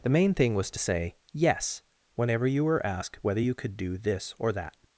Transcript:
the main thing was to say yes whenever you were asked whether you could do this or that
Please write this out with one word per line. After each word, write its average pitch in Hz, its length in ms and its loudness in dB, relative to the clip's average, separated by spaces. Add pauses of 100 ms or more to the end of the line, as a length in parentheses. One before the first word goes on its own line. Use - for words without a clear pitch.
the 123 60 0
main 180 240 4
thing 120 220 4
was 98 160 0
to - 80 -10
say 87 400 -2 (160)
yes - 500 0 (320)
whenever 117 320 0
you 139 180 2
were 160 200 0
asked 92 360 -6
whether 104 200 2
you 123 160 0
could 101 220 -6
do 92 220 -4
this 104 400 -4
or 113 140 0
that 90 240 -8 (220)